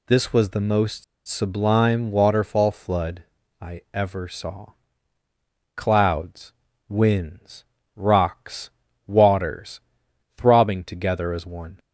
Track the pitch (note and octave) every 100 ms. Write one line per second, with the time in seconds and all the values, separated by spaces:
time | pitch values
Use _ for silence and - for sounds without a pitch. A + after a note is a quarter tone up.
0 | _ B2 - A#2+ G#2 G#2+ G#2 G#2+ A2 -
1 | _ _ - - G2+ G2 G#2 A2 A#2 A#2
2 | A#2 G2+ G2+ G#2+ G#2 G#2+ G#2 - - F2
3 | E2 F2 - _ _ _ E2+ F2 _ G2
4 | G2 F#2+ F2+ - E2+ G2 G#2+ _ _ _
5 | _ _ _ _ _ _ _ - A#2 G#2+
6 | G2 D#2 F2+ - - _ _ _ _ G2+
7 | A2 G2 D#2+ F#2+ _ - _ _ _ -
8 | G2+ G#2 E2+ - - - - _ _ _
9 | - G#2 G#2 G2 E2+ - - - _ _
10 | _ _ _ - A#2+ A#2 G#2+ F#2+ E2+ F2+
11 | F#2 F2+ F2 E2+ F2 E2 E2+ G2 _